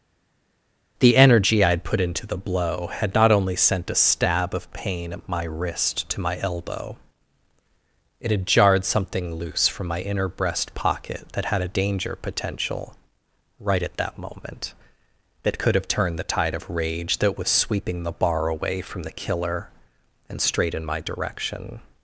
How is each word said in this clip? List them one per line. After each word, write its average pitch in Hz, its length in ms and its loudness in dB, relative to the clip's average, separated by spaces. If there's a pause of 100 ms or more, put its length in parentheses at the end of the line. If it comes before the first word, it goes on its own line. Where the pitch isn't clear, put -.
(1000)
The 120 160 8
energy 117 480 8
I'd 87 200 4
put - 180 0
into 87 240 -2
the 90 120 -4
blow 87 540 -2
had 98 220 -2
not 110 180 6
only 95 240 4
sent 92 360 0
a 87 40 -4
stab 90 600 0
of - 180 -6
pain 87 400 -6
at - 160 -12
my 87 140 -2
wrist 82 680 -4
to - 120 -4
my 90 200 -2
elbow. 90 560 -6 (1200)
It 110 120 -2
had 98 160 0
jarred 98 360 6
something 92 520 -2
loose 82 320 -2
from - 200 -4
my 82 140 -2
inner 98 260 -2
breast - 460 -2
pocket - 600 -4
that - 140 -2
had 98 140 0
a 90 60 -2
danger 95 520 -2
potential, - 760 -6 (640)
right 98 240 0
at - 140 -6
that 90 200 -4
moment, - 560 -10 (680)
that - 160 0
could 110 160 2
have 95 120 2
turned 87 300 0
the 82 60 -4
tide 82 320 -2
of 82 160 -8
rage 85 500 -2
that 101 180 2
was 90 120 -4
sweeping 90 540 0
the 85 100 -4
bar 82 340 0
away 90 340 -2
from 87 220 -8
the 80 80 -8
killer 87 560 -4 (640)
and 90 120 -6
straight 85 320 0
in 82 120 -6
my 78 160 -4
direction. 92 800 -8 (240)